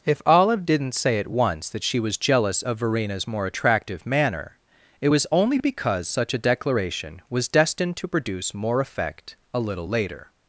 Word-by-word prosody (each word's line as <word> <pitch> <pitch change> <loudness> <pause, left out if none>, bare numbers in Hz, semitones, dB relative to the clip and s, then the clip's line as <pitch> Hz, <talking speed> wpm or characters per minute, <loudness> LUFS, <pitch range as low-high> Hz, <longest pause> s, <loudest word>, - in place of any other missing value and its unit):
If 150 -1 0
Olive 185 +5 +6
didn't 145 -6 +1
say 120 -4 +1
at 100 - -4
once 110 -10 -1
that - - -8
she 125 - +1
was 110 -4 -1
jealous 120 -9 +2
of 120 -3 -4
Verena's 110 -5 -2
more 105 -4 -3
attractive - - 0
manner, - - 0 0.4
it 145 - +2
was 145 0 +4
only 210 - +4
because 255 - -2
such 120 +8 -2
a - - 0
declaration 110 - -1
was 125 0 -1
destined 170 +3 +2
to 185 - -7
produce 110 - -3
more 115 +5 -1
effect 135 - -6 0.2
a 125 - 0
little 100 -7 -5
later. 105 -3 -4
120 Hz, 175 wpm, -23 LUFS, 100-150 Hz, 0.4 s, Olive